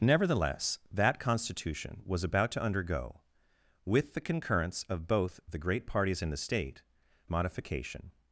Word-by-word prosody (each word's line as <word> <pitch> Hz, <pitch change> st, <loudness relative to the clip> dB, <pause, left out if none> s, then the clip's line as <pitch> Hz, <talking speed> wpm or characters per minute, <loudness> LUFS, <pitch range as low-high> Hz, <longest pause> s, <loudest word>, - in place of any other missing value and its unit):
Nevertheless, 145 Hz, -, +4 dB
that -, -, +4 dB
Constitution 90 Hz, -9 st, -2 dB
was 90 Hz, -1 st, -1 dB
about 100 Hz, +6 st, +3 dB
to -, -, -2 dB
undergo, 90 Hz, -, -2 dB, 0.6 s
with 140 Hz, +9 st, +3 dB
the -, -, -3 dB
concurrence 90 Hz, -, 0 dB
of 85 Hz, -3 st, -5 dB
both 90 Hz, -5 st, +1 dB
the 85 Hz, -, -6 dB
great 90 Hz, +10 st, -1 dB
Parties 95 Hz, -5 st, +1 dB
in 80 Hz, -, -1 dB
the 75 Hz, -, -4 dB
State, 65 Hz, -, -2 dB, 0.5 s
modification. 85 Hz, +1 st, -3 dB
90 Hz, 135 wpm, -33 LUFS, 85-115 Hz, 0.6 s, Nevertheless